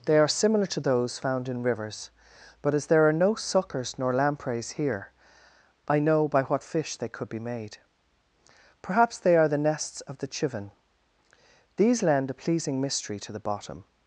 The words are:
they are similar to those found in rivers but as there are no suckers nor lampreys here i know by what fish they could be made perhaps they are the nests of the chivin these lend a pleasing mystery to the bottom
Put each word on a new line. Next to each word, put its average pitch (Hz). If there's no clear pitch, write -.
they 156
are 151
similar 208
to -
those 123
found 131
in 123
rivers 107
but 143
as 147
there 156
are 156
no 185
suckers -
nor 127
lampreys 131
here 120
i 151
know 156
by 139
what 135
fish -
they 117
could -
be 113
made 117
perhaps 233
they 175
are 156
the 147
nests 151
of -
the 139
chivin 113
these 226
lend 139
a -
pleasing 156
mystery 135
to -
the 104
bottom 101